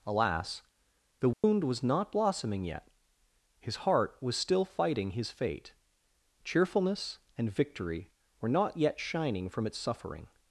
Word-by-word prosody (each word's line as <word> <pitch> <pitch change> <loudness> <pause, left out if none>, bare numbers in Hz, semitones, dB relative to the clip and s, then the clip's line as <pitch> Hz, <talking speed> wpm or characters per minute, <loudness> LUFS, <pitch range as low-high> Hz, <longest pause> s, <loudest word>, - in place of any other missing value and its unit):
Alas, 105 -6 +1 0.6
the 130 - +5
wound 210 - +4
was 125 -4 -1
not 150 +12 +2
blossoming 160 - +1
yet, 80 -4 -8 0.7
his - - -5
heart - - +3
was 125 -2 -1
still 185 +5 +3
fighting 150 - 0
his 115 0 -3
fate, - - -5 0.7
cheerfulness 185 +3 +2 0.2
and 115 -2 -1
victory 95 - -2 0.3
were 110 - -2
not 195 +10 +3
yet 150 -2 +2
shining 125 - -2
from 110 +3 -2
its - - -6
suffering. - - -5
125 Hz, 135 wpm, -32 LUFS, -, 0.7 s, the